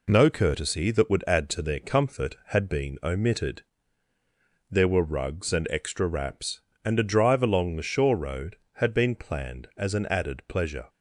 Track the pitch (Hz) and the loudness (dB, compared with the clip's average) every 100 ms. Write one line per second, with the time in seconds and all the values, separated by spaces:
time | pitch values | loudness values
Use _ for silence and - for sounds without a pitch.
0 | - 104 143 - 90 71 76 - 92 113 | 4 6 6 4 0 0 -4 -2 0 2
1 | - 95 - 87 71 - 78 71 - 139 | 4 2 2 0 0 -6 -4 -4 0 0
2 | 143 - 65 - - 104 98 73 69 67 | 0 -4 -6 -6 -2 0 0 -2 -4 -4
3 | 78 92 113 110 69 - _ _ _ _ | -4 0 0 0 -4 -6 _ _ _ _
4 | _ _ _ _ _ _ _ 98 92 92 | _ _ _ _ _ _ _ 2 4 4
5 | 80 73 67 82 - 85 80 78 - - | 2 -2 -4 -6 -4 -2 -2 -4 -6 -4
6 | 90 78 69 - - - _ _ 110 113 | -2 -2 -4 -8 -12 -12 _ _ -2 0
7 | 107 107 117 131 120 98 87 80 - - | 2 4 4 4 2 2 0 -4 -4 2
8 | 135 107 71 67 78 - _ - 117 117 | 2 2 -2 -6 -8 -14 _ -2 0 2
9 | 123 117 - 73 65 64 62 - 101 101 | 0 -2 -6 -6 -6 -10 -16 -6 -2 -2
10 | - 95 73 67 - 95 82 69 - _ | -2 -2 -2 -8 -6 -4 -2 -6 -12 _